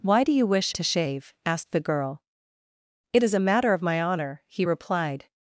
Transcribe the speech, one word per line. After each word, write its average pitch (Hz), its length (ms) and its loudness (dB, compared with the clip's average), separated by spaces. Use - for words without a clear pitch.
"Why 208 220 4
do 302 80 2
you 262 160 2
wish 196 280 0
to 175 80 -6
shave?" 139 500 -4
asked - 260 -4
the 165 100 0
girl. 143 400 -4
"It 240 100 4
is 214 100 2
a 202 60 2
matter 208 340 2
of 175 80 0
my 165 200 -2
honor," 156 460 -4
he - 180 -4
replied. 165 640 -2